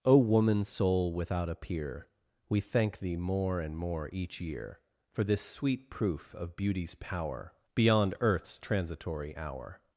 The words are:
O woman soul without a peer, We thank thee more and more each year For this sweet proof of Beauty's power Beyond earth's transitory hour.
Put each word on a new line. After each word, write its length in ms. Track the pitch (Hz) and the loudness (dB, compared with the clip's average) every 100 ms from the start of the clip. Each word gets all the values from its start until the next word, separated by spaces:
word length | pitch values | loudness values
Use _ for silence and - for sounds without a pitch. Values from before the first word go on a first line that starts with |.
O 140 | 131 139 | 8 6
woman 480 | 113 110 110 104 | 8 6 6 2
soul 480 | 101 - 95 92 87 | 0 0 2 4 2
without 340 | 85 85 90 85 | -2 -2 -2 -2
a 60 | |
peer, 540 | 82 - 85 73 67 - _ _ _ _ | -6 -6 -4 -4 -8 -16 _ _ _ _
We 100 | 104 | -2
thank 420 | - 120 107 - | 2 0 0 -2
thee 180 | 92 85 | -4 -2
more 420 | 87 95 95 92 | -2 0 0 -2
and 160 | 78 80 | -4 -4
more 320 | 85 82 76 | -4 -4 -4
each 260 | 95 87 - | -6 -6 -6
year 400 | 85 65 52 - _ _ _ | -8 -6 -10 -14 _ _ _
For 120 | - | -4
this 180 | 101 101 | 0 0
sweet 480 | - - 143 131 _ | 0 -4 -2 -2 _
proof 440 | - 104 76 - | -4 -2 -2 -8
of 220 | - 85 85 | -10 -10 -2
Beauty's 380 | 101 92 85 | -2 0 -4
power 600 | - - 90 78 62 - _ _ | -10 -8 -4 -4 -6 -12 _ _
Beyond 400 | - 113 110 98 - | 4 6 6 2 2
earth's 360 | 117 90 - - | 2 2 -4 -16
transitory 800 | - 101 82 82 - 76 73 78 | -4 -2 -2 -6 -6 -6 -6 -8
hour. 460 | 78 67 58 98 _ | -8 -8 -12 -16 _